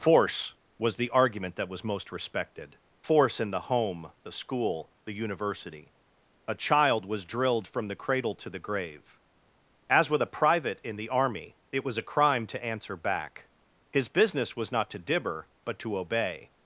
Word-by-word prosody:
Force - - +5 0.2
was 115 0 +1
the 120 0 -1
argument 105 -9 +3
that 90 - -3
was 95 -1 -9
most 100 -4 -4
respected, - - -6 0.2
force 145 -6 +5
in 110 -3 -1
the - - -4
home, 100 -11 -1
the - - -12
school, 120 -11 -3 0.2
the 110 - -7
university. 100 -7 -6 0.6
A - - -2
child 150 -9 +4
was 105 0 -4
drilled 115 +2 +1
from 105 - -4
the 100 - -5
cradle 130 -3 0
to - - -11
the 95 - -8
grave. 90 -7 -6 0.7
As 165 -3 +7
with 150 0 +3
a - - -6
private 160 +2 +3
in 110 - -6
the 105 +2 -7
army, 130 -3 0 0.2
it 135 0 -1
was 120 -4 -1
a - - -8
crime 140 -6 +4
to 120 - -7
answer 110 -3 -5
back. 85 - -4 0.4
His 135 -4 +1
business 145 - +3
was 115 0 -4
not 110 -3 +1
to 105 - -8
dibber, 85 - -2 0.2
but - - -4
to 110 -3 -4
obey. 95 +5 -2
115 Hz, 175 wpm, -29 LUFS, 100-130 Hz, 0.7 s, As